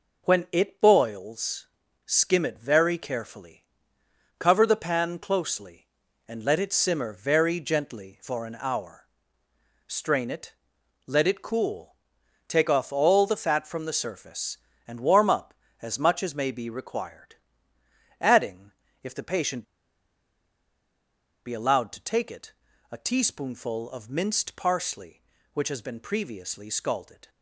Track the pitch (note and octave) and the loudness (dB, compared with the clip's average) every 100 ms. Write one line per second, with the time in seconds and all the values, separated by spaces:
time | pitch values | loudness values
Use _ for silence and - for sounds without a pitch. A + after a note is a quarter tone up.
0 | _ _ - F3+ F3 E3+ G3 _ G#3+ F#3+ | _ _ 2 2 2 0 0 _ 8 8
1 | A#2+ G2+ G2 A2+ - - - _ _ _ | 6 -4 -12 -10 -8 -10 -14 _ _ _
2 | - - - F#3 D3 G2 A#2 D3+ E3+ E3+ | -4 -2 2 2 0 -4 2 4 4 -2
3 | - B2 G#2+ G#2+ E2+ - _ _ _ _ | -4 -6 -6 -16 -20 -20 _ _ _ _
4 | _ _ _ _ E3+ F#3 A3 A3 E3+ E3+ | _ _ _ _ 4 6 6 4 2 0
5 | E3+ F3 - F#3+ D#3 - G2 E2+ _ _ | 0 -6 -2 -2 -2 -8 -12 -20 _ _
6 | _ _ - A2+ A2+ D#3 F#3+ - - D#3+ | _ _ -14 -6 0 0 0 -2 0 -2
7 | A#2 G2 A2 D#3 E3 F3 C#3+ D#3 C#3+ A2 | -4 -6 2 2 2 -2 -2 -2 -2 -12
8 | G2 - - A#2+ A2+ A2+ C3+ B2 F2 - | -14 -18 -6 -6 -6 -6 -4 -4 -6 -20
9 | _ _ _ _ _ _ _ _ _ - | _ _ _ _ _ _ _ _ _ -8
10 | - C#3 A#2+ E3 - _ _ _ _ _ | 0 0 -2 -10 -12 _ _ _ _ _
11 | - C#3+ D#3+ G3 - A3+ F#3 F2+ - _ | -2 2 2 -2 -4 -2 -2 -4 -14 _
12 | _ _ _ _ _ D#3+ D#3 C#3 - C#3 | _ _ _ _ _ 0 2 2 0 2
13 | D#3 G3 G3 G#3 E3+ D3+ - E3+ D#3 D3+ | 6 6 4 0 2 0 0 -8 -4 -4
14 | A#2+ F#2+ E2+ E2+ - - _ _ - A#2 | -6 -10 -14 -10 -10 -10 _ _ -14 -4
15 | C3 G3 G#3 A#2 - _ _ _ A#2 A#2 | 4 4 6 0 -2 _ _ _ -10 0
16 | D#3+ F3 F#3 C#3+ C3+ A#2 A#2 A#2 - A#2 | 0 2 -6 -4 -4 -4 -8 -8 -8 -6
17 | F2+ E2 - - _ _ _ _ _ _ | -6 -12 -20 -20 _ _ _ _ _ _
18 | _ _ F#3 A#3 A#2 F#2 G2+ _ _ _ | _ _ 4 4 4 -10 -20 _ _ _
19 | B2+ - - F#3 C#3+ B2+ G#2 _ _ _ | -10 -10 -4 -2 -2 -6 -12 _ _ _
20 | _ _ _ _ _ _ _ _ _ _ | _ _ _ _ _ _ _ _ _ _
21 | _ _ _ _ A#2+ A2+ A#2+ C3+ G#2+ - | _ _ _ _ -10 -4 4 4 2 -10
22 | - A#3 A3+ F2 - _ _ _ _ A#2 | -2 -2 -2 -12 -16 _ _ _ _ -10
23 | - B3+ - - C3+ A#2 A#2+ A2+ A#2 C3 | -2 0 -2 -4 -8 -6 -6 -6 -6 -12
24 | G#2+ C#3+ G3 G3+ - - F3+ F3+ - - | -6 -4 -2 -2 -6 -2 -2 0 -4 -10
25 | F2 _ _ _ _ - C#3+ C3+ B2 A#2 | -16 _ _ _ _ -4 -4 -4 -8 -12
26 | - A3 E3 G2+ F2+ - G#2+ - - G#2+ | -6 -6 -6 -10 -10 -12 -8 -6 -4 -6
27 | F2+ - - _ | -8 -20 -20 _